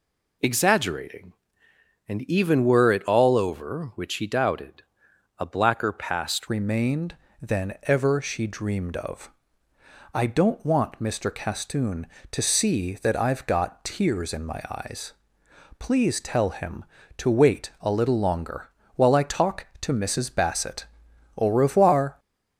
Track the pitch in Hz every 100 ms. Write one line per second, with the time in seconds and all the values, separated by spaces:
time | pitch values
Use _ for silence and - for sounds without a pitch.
0 | _ _ _ _ 127 120 180 208 95 71
1 | 69 - 92 _ _ _ _ _ _ _
2 | - 104 131 156 175 147 123 123 120 101
3 | - 110 127 123 95 73 73 143 147 -
4 | 90 - 107 127 123 80 67 _ _ _
5 | _ _ _ - 87 92 110 117 110 -
6 | - 87 85 - - 110 101 110 120 147
7 | 170 - _ _ 127 101 95 - - 139
8 | 139 143 - - 113 - 104 101 87 87
9 | - - - _ _ _ _ _ _ -
10 | - 120 120 117 202 240 143 160 107 -
11 | 110 - 104 - - 101 - 147 117 85
12 | 85 - - - - - 220 131 90 95
13 | 117 - 117 131 - 87 87 - - -
14 | 190 98 82 80 80 - - - - -
15 | - _ _ _ _ - - - - 262
16 | 214 - - 123 101 - 87 69 - -
17 | - - 127 117 143 90 - _ 107 104
18 | 120 120 98 85 80 - - _ _ -
19 | 127 143 143 - 180 - - - - 127
20 | 98 - 123 - 85 - - - - -
21 | - _ _ - 110 113 135 196 190 143
22 | 139 - _ _ _